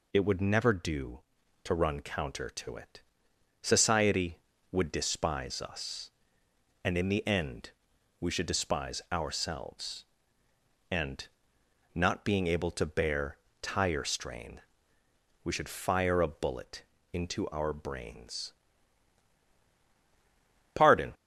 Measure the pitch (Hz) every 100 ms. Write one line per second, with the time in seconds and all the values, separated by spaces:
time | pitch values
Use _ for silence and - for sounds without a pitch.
0 | _ 98 95 90 98 110 120 95 - 76
1 | 64 - _ _ _ _ - 85 80 71
2 | - - 71 - 62 - - 60 - -
3 | _ _ _ _ _ _ - 104 - 110
4 | 107 95 87 85 _ _ _ 92 82 76
5 | - - 82 69 64 - - - - -
6 | - _ _ _ _ _ _ _ 98 87
7 | 92 104 - 98 73 58 - _ _ _
8 | _ _ 87 - 82 82 - 80 64 65
9 | - 87 73 - - 73 50 - - -
10 | _ _ _ _ _ _ _ _ _ 87
11 | 71 69 - _ _ _ _ _ _ -
12 | 92 - - 101 87 85 87 - 80 -
13 | 78 73 69 - _ _ - 104 95 73
14 | - - 62 60 60 - _ _ _ _
15 | _ _ _ _ 82 - 82 - - 92
16 | 92 90 82 - 76 62 - - _ _
17 | _ - 87 - 92 76 76 76 71 67
18 | 58 57 58 - - _ _ _ _ _
19 | _ _ _ _ _ _ _ _ _ _
20 | _ _ _ _ _ _ _ - 151 117
21 | 67 -